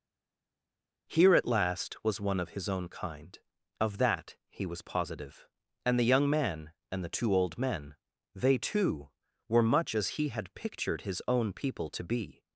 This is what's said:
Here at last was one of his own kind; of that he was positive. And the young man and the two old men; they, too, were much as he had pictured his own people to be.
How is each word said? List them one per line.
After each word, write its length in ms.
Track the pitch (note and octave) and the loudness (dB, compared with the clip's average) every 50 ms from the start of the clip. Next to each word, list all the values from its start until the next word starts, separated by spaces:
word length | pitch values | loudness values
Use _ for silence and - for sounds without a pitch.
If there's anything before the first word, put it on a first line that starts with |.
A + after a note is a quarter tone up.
| _ _ _ _ _ _ _ _ _ _ _ _ _ _ _ _ _ _ _ _ _ _ | _ _ _ _ _ _ _ _ _ _ _ _ _ _ _ _ _ _ _ _ _ _
Here 240 | - D#3 F3+ F#3+ F3+ | 4 6 6 8 6
at 120 | D3+ - | 6 4
last 500 | B2+ A#2+ G#2+ F#2 F2+ F2+ - - - - - - | 2 2 2 2 0 0 -4 -6 -10 -12 -2 -2
was 160 | A2 G#2 - | -2 -2 0
one 180 | G2+ G2+ G2 F#2+ | -2 0 0 0
of 120 | F2 - | -2 -4
his 180 | - G2+ F2 G2+ | -6 -6 -4 -2
own 220 | F#2+ F#2 F2+ E2+ | -2 -2 -4 -6
kind; 480 | - - - E2+ D#2 D2 D#2 F2 - - _ _ _ _ _ _ _ _ | -8 -8 -6 -6 -6 -8 -14 -18 -20 -20 _ _ _ _ _ _ _ _
of 180 | A2 A2 G2 G2+ | -2 -2 2 2
that 360 | B2+ A#2 G2 D#2+ - - - _ _ _ | 2 2 2 0 -4 -18 -20 _ _ _
he 180 | _ - G2 | _ -6 -4
was 140 | E2+ E2+ - | -4 -4 -8
positive. 680 | - - - F2+ F2 E2 E2 D2 D2 C#2 - - - _ _ _ _ _ _ _ _ | -10 -4 -2 -2 -2 -2 -4 -8 -8 -12 -12 -20 -20 _ _ _ _ _ _ _ _
And 120 | B2 B2 | 0 2
the 140 | B2 A#2+ A2+ | 4 4 4
young 180 | B2+ C#3 C#3+ C#3+ | 4 4 4 2
man 440 | D3+ D#3 C#3 G2+ D#2+ D#2+ D#2 D#2 _ _ _ _ | 2 2 0 -2 -4 -6 -10 -14 _ _ _ _
and 120 | - F#2+ | -4 -4
the 140 | F2+ E2+ - | -4 -4 -4
two 160 | - A#2+ A2 | -2 2 4
old 240 | F#2+ F#2 F#2 F2+ - | 4 4 2 2 -2
men; 380 | - C3 C3 G#2+ D2+ D2 C#2+ C#2+ _ _ _ _ _ _ _ _ | -4 -2 -2 -2 -4 -6 -12 -16 _ _ _ _ _ _ _ _
they, 240 | F#2+ G#2+ C3+ C#3 A#2 | 0 2 2 2 2
too, 520 | - - - G#3 G3+ C#3 E2+ D2 C#2+ - _ _ _ _ _ _ _ | 0 -2 0 0 0 2 0 -2 -8 -14 _ _ _ _ _ _ _
were 160 | _ A2+ A#2 | _ 4 4
much 320 | A2+ A2+ C3 D#3+ E3+ - - | 4 6 4 2 0 0 -2
as 240 | A2 G2 - - - | -2 -2 -2 -2 -2
he 100 | D3+ C#3+ | -4 -2
had 240 | G#2 A#2+ G2+ - _ | -2 -6 -6 -6 _
pictured 480 | - - A2 - - - G2 E2+ D#2 | -8 -8 -8 -6 -4 -4 -2 -2 -2
his 200 | - G2+ F#2 - - - | -4 -6 -6 -4 -2 0
own 240 | B2+ B2 A#2 G#2 | 2 2 2 0
people 360 | F#2 - - C3+ - - E2 D2+ | -2 -2 -4 -4 -2 -2 -6 -6
to 120 | - - | -4 -8
be. 400 | F#2 E2+ A2+ B2 G2 D#2 - _ _ _ _ | -4 -2 -2 -2 -2 -6 -12 _ _ _ _